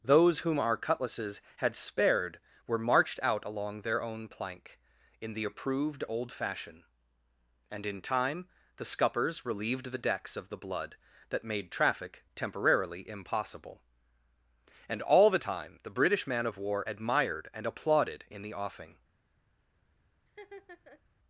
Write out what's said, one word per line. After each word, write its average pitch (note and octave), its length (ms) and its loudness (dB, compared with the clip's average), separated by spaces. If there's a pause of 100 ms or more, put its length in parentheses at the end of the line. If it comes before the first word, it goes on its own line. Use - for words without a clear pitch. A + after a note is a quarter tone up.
Those D#3 360 8
whom D#3+ 180 0
our A#2 200 2
cutlasses A2+ 640 -2 (160)
had A#2+ 180 0
spared A2 640 0 (280)
were A#2 100 0
marched B2 440 2
out A2+ 220 0
along G#2 380 -6
their A2+ 200 0
own A2 280 -6
plank, - 500 -12 (400)
in A2+ 140 -6
the G#2+ 100 -4
approved C3+ 640 -2
old A#2+ 240 -4
fashion; F2+ 540 -6 (840)
and G#2 160 -8
in G2+ 160 -4
time C3+ 460 -2 (300)
the B2+ 80 -6
scuppers C3 580 0
relieved A#2+ 480 -4
the B2+ 60 -6
decks A2+ 400 -2
of F#2 100 -8
the G2 140 -8
blood E2+ 340 -6 (340)
that - 140 -2
made G#2+ 260 -4
traffic - 540 -2 (100)
temporarily G2 760 0
impossible. G2+ 720 -6 (1040)
And A2 140 -6
all F#3+ 280 8
the F#3 100 4
time F2 440 -6
the G#2+ 160 -6
British F3 300 4
man A#2+ 180 0
of G#2 100 -2
war G2+ 280 -2
admired A2 680 -2
and A2 100 -8
applauded A#2 640 0
in G2 140 -12
the G#2 100 -8
offing. E2+ 460 -8 (2250)